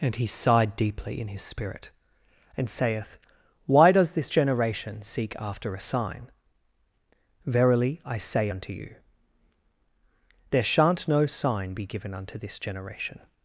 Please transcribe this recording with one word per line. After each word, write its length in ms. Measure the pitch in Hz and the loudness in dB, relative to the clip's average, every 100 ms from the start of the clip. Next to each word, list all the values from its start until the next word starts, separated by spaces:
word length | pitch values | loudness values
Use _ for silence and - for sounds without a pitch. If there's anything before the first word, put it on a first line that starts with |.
And 140 | 135 | -2
he 120 | 113 113 | 0 0
sighed 480 | - - 117 110 | 2 6 4 4
deeply 460 | - 107 104 117 - | 0 -2 -2 -8 -8
in 80 | 107 | -8
his 140 | 98 | -6
spirit, 480 | - - 101 - - _ _ _ _ _ _ - | -6 -6 -8 -10 -16 _ _ _ _ _ _ -6
and 120 | 127 | -2
saith: 480 | - 123 110 104 - _ _ _ _ - | 0 0 -2 -8 -18 _ _ _ _ 2
"Why 260 | 135 170 | 8 8
does 200 | 190 170 | 8 2
this 160 | - 131 | 0 0
generation 760 | - 139 123 113 107 - 101 | 2 2 2 0 -2 -6 -8
seek 320 | 101 - 113 | -4 -4 -4
after 400 | - 104 98 110 | -6 -8 -6 -6
a 60 | 95 | -4
sign? 500 | - 127 107 - 120 _ _ _ _ _ _ _ _ _ _ _ | -2 -2 -2 -8 -16 _ _ _ _ _ _ _ _ _ _ _
Verily 560 | - 120 127 120 123 160 | -2 2 4 4 0 -4
I 120 | 135 113 | -8 -2
say 320 | - 120 107 | 0 2 0
unto 260 | 95 - | -4 -10
you. 240 | 95 - - _ _ _ _ _ _ _ _ _ _ _ _ _ _ _ | -10 -12 -18 _ _ _ _ _ _ _ _ _ _ _ _ _ _ _
There 100 | 131 | 0
shan't 460 | 117 - 156 180 - | 4 4 4 2 0
no 180 | 147 151 | 2 2
sign 480 | - 139 104 95 | 0 0 -2 -4
be 120 | 95 98 | -8 -8
given 280 | 104 104 | -8 -8
unto 240 | 95 95 107 | -10 -10 -12
this 220 | 107 - | -10 -8
generation." 600 | - 95 98 - - - - _ | -8 -8 -12 -10 -12 -12 -20 _